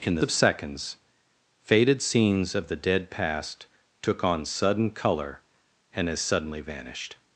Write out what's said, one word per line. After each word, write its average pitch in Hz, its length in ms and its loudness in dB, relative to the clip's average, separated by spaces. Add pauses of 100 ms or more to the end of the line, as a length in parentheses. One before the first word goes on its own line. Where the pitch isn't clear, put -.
In 92 120 0
the 78 80 0
of 76 100 0
seconds, - 640 0 (680)
faded 123 400 4
scenes 101 500 2
of 101 140 -4
the 85 80 -4
dead 92 340 0
past 78 560 -6 (380)
took 104 200 0
on 85 220 0
sudden 104 460 0
color 76 500 -2 (540)
and 90 140 0
as 80 120 -4
suddenly 78 400 -2
vanished. 69 560 -12 (180)